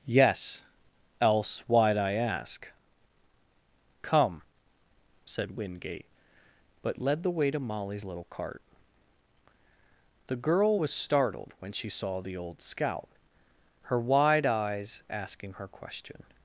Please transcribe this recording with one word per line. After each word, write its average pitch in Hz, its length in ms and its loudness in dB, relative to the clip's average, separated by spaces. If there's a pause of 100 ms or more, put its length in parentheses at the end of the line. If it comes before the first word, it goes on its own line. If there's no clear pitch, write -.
"Yes, 120 580 4 (580)
else 107 460 2
why'd 110 300 6
I 98 160 0
ask?" 101 540 -4 (1300)
"Come," 107 400 2 (840)
said 101 320 -6
Wingate, 90 500 -8 (760)
but 120 200 -4
led 147 220 0
the 180 60 0
way 156 220 0
to 147 80 -4
Molly's 104 460 -4
little 90 260 -8
cart. - 320 -8 (1700)
The 131 80 -2
girl 190 440 2
was 160 140 0
startled 123 680 0
when 98 120 -8
she - 160 -6
saw 95 340 -4
the 92 140 -8
old 87 260 -8
scout, - 460 -4 (760)
her 123 160 0
wide 143 460 4
eyes 104 640 -2
asking 98 440 -8
her 98 140 -10
question. - 560 -14 (200)